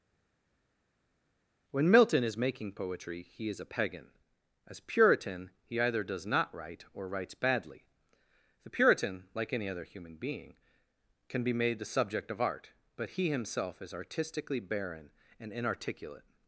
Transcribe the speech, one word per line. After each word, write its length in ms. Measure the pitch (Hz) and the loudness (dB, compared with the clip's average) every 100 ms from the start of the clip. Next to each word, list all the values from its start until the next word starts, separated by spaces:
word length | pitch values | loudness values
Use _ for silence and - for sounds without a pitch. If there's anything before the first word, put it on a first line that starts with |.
| _ _ _ _ _ _ _ _ _ _ _ _ _ _ _ _ _ | _ _ _ _ _ _ _ _ _ _ _ _ _ _ _ _ _
When 200 | 139 160 | 2 8
Milton 320 | 226 233 143 | 8 8 6
is 140 | 117 107 | 2 0
making 360 | 127 127 107 | -2 -2 -10
poetry 540 | 98 95 90 - 87 87 | -6 -6 -4 -6 -10 -10
he 200 | - 107 | -6 -6
is 100 | 92 | -6
a 60 | |
pagan: 480 | 85 - 104 85 62 _ _ _ _ _ - | -6 -2 -4 -4 -16 _ _ _ _ _ -18
as 100 | - | -18
Puritan 720 | - - 220 143 107 90 92 _ | -4 6 6 6 2 -8 -10 _
he 160 | _ 117 | _ 0
either 200 | 120 113 | 2 2
does 240 | 98 92 | -2 -4
not 300 | 98 139 - | 0 0 0
write 300 | 85 80 92 - | -6 -10 -12 -14
or 160 | 107 95 | -8 -4
writes 260 | 95 92 | -4 -6
badly. 520 | - 131 127 82 65 _ _ _ _ _ _ _ _ | -2 0 0 -2 -18 _ _ _ _ _ _ _ _
The 60 | - | -10
Puritan, 600 | - 254 196 107 92 95 | 4 6 6 0 -4 -8
like 200 | 110 113 | -6 -2
any 120 | 120 98 | -2 -2
other 180 | 90 | -4
human 340 | 82 98 82 80 | -8 -12 -12 -8
being, 400 | 135 117 71 - _ _ _ _ _ _ _ | -6 -6 -12 -20 _ _ _ _ _ _ _
can 120 | 127 | 0
be 120 | 123 | 0
made 240 | 120 120 113 | 2 2 0
the 80 | 104 | -2
subject 440 | 139 107 104 - | 0 2 0 -4
of 120 | 101 | -2
art, 320 | 117 71 - _ _ - | -2 -2 -12 _ _ -8
but 140 | 113 | -6
he 180 | - 175 | -2 0
himself 500 | 139 107 - 95 - | 0 -2 -4 -4 -6
is 140 | 95 | -10
artistically 680 | 90 90 - 160 - - 131 | -10 -6 -4 -4 -6 -4 -4
barren 500 | 92 104 95 80 73 _ _ _ | -2 -4 -2 -8 -12 _ _ _
and 140 | 110 | -10
inarticulate. 680 | 113 120 98 - - 80 71 _ _ | -4 -2 -2 -4 -6 -10 -12 _ _